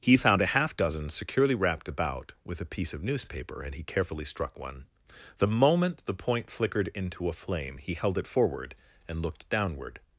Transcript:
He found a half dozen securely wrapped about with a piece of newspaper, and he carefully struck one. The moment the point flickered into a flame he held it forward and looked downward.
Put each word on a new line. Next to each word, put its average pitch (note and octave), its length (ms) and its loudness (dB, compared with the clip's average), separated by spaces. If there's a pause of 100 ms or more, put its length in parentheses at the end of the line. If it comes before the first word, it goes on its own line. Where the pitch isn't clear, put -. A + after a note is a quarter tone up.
He B2+ 160 8
found G2+ 240 6
a F#2+ 60 4
half C#3+ 280 0
dozen D#2 340 0
securely C3+ 440 2
wrapped F2+ 340 0
about C#2 460 -4 (100)
with F2+ 160 -8
a D#2+ 60 -6
piece - 260 -4
of C#2+ 120 -8
newspaper, - 580 -6
and C#2+ 140 -8
he D2+ 80 -8
carefully D#2+ 420 -2
struck - 320 -6
one. C2+ 300 -12 (500)
The G#2 100 4
moment D3+ 580 4
the G2 100 -4
point A#2+ 340 -2
flickered G#2 460 0
into F2 340 -4
a E2 40 -2
flame C#2+ 440 -6
he C#2 160 -8
held F#2 240 0
it F2+ 100 -2
forward C#2 480 0 (320)
and E2 140 -4
looked D#2+ 300 -6
downward. D#2 500 -2 (200)